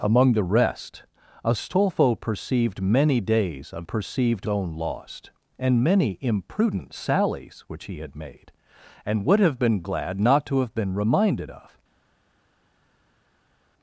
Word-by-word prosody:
Among 125 +4 +5
the 105 -2 +1
rest 110 +7 0 0.4
Astolpho 135 - +2
perceived 115 -1 -2
many 125 +6 +3
days 95 -9 -1
of 85 0 -9
perceived 110 +3 -2
own 100 -5 -2
lost, 80 +1 -8 0.3
and 125 -2 +2
many 160 - +2
imprudent 135 - -2
sallies - - -2
which - - -11
he - - -9
had 75 -2 -11
made, 75 -2 -14 0.5
and 105 -1 -1
would 200 +9 +5
have 160 -11 +3
been 115 -7 +2
glad 95 +1 -4
not 135 +7 +4
to 135 -1 +1
have 125 - -5
been 100 -4 -3
reminded 120 - +1
of. - - -20
115 Hz, 130 wpm, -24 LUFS, 95-130 Hz, 0.5 s, Among